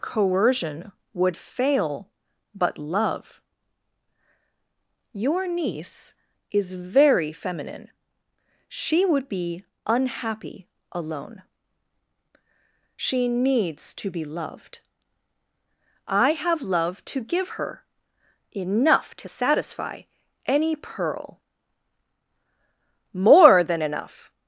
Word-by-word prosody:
"Coercion 195 - 0 0.2
would 180 -1 0
fail, 225 - -2 0.5
but 180 -3 -1
love 180 +9 -3 1.7
Your 295 - -1
niece 345 -1 -5 0.3
is 200 -3 -1
very 185 - +4
feminine. 175 +2 -8 0.8
She 330 +4 +1
would 280 -7 0
be 175 -2 -5 0.2
unhappy 225 -5 -3 0.2
alone. 170 +4 -8 1.5
She 250 -1 0
needs 240 - 0
to 200 - -5
be 170 -3 -6
loved. 155 +2 -10 1.3
I - - +4
have 320 0 -1
love 175 -1 -2
to 265 -4 -3
give 360 +9 -3
her - - -7 0.7
enough 210 - +2
to - - -8
satisfy - - -1 0.4
any 315 +2 +1
pearl - - -7 1.7
more 200 - +9
than 165 -1 -2
enough! 150 -1 -6
205 Hz, 85 wpm, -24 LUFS, 175-270 Hz, 1.7 s, more